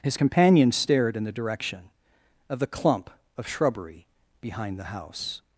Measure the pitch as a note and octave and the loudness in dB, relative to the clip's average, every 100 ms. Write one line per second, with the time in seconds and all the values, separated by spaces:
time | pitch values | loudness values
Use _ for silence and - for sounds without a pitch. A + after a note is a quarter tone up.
0 | C#3 - C#3 - F3+ F3 B2+ - - C#3 | -4 0 2 6 8 8 6 2 0 2
1 | A#2 G#2+ G#2+ G#2+ A2+ A2 - F#2+ F2 _ | 2 -4 -8 -6 -8 -8 -10 -12 -18 _
2 | _ _ _ _ _ C3 C3+ - E3 G#2 | _ _ _ _ _ -6 -6 0 0 0
3 | - _ _ - A#2 - D3 G#2+ E2 E2+ | -6 _ _ -14 -12 -2 -2 -2 -14 -16
4 | _ _ _ _ A#2 G2 G#2 F#2+ F#2+ G2+ | _ _ _ _ -10 -8 -8 -8 -10 -12
5 | D#2 - - - _ | -12 -12 -12 -12 _